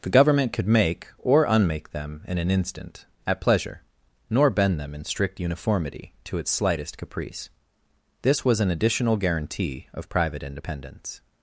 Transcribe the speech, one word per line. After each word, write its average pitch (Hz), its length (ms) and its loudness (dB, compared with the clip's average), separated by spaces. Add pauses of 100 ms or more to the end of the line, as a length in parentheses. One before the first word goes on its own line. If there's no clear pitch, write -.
The - 80 -6
government 139 440 4
could 95 140 -2
make 101 400 2 (100)
or 143 280 4
unmake 92 460 2
them 76 360 -8
in 90 100 -2
an 87 120 0
instant, - 560 -2 (220)
at 95 140 -2
pleasure, 101 400 0 (480)
nor 135 200 4
bend 98 300 2
them 71 140 -8
in 73 100 -10
strict - 360 -4
uniformity 85 760 -2 (120)
to 90 140 -4
its 78 120 -6
slightest 85 460 -2
caprice - 520 -10 (760)
this 139 220 2
was 117 140 4
an 101 100 2
additional 110 480 0
guarantee 80 760 -2
of 80 140 -10
private 78 340 -2
independence. 69 760 -10 (220)